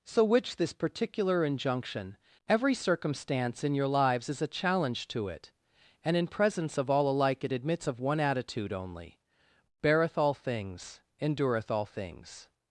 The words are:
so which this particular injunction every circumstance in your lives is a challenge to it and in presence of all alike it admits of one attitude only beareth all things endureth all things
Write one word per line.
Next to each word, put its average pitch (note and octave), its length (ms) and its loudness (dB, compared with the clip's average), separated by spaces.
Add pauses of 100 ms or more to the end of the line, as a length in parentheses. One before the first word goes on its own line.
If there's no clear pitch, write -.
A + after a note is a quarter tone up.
so - 200 4
which A3 320 4
this - 180 0
particular F#3 720 0
injunction B2 720 -2 (320)
every A#3+ 240 4
circumstance C#3 880 0
in C#3+ 120 0
your C#3 120 2
lives C3+ 420 2
is C#3+ 120 -4
a D3+ 60 0
challenge F3 640 -2
to G#2+ 180 -4
it E2 240 -10 (520)
and E3 140 2
in E3+ 100 2
presence G3 500 0
of C3 120 0
all C#3 200 4
alike C3+ 340 2
it C3 80 -4
admits C3+ 360 -2
of B2 120 -4
one C#3 200 0
attitude B2 540 -2
only F2+ 460 -8 (640)
beareth D#3 360 2
all D3 160 2
things G2+ 680 -6 (180)
endureth C3 520 0
all G#2+ 140 0
things E2 640 -12 (200)